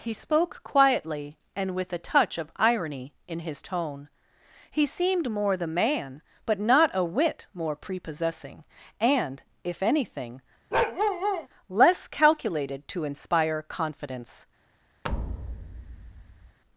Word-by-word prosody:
He 230 - -3
spoke 310 +9 0
quietly, 160 - +3 0.2
and 190 -1 -2
with 185 -1 -4
a 175 - -2
touch 170 - +3
of 160 -1 -6
irony 155 - +1
in 170 -1 -6
his 160 -3 -7
tone. 150 -6 -5 0.6
He 300 -1 +3
seemed 355 -2 0
more 205 -3 +1
the 170 -2 -3
man, 160 - 0 0.2
but 215 -3 +1
not 255 +10 +6
a 185 -1 +2
whit 270 - 0
more 160 -4 -3
prepossessing, 160 -4 -6 0.3
and, 225 - +1 0.2
if 175 +2 -4
anything, 195 - -1 1.3
less 240 - +6
calculated 160 - +2
to 175 -5 -4
inspire 155 +2 0
confidence. 145 -7 -7
175 Hz, 110 wpm, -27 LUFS, 150-230 Hz, 1.3 s, not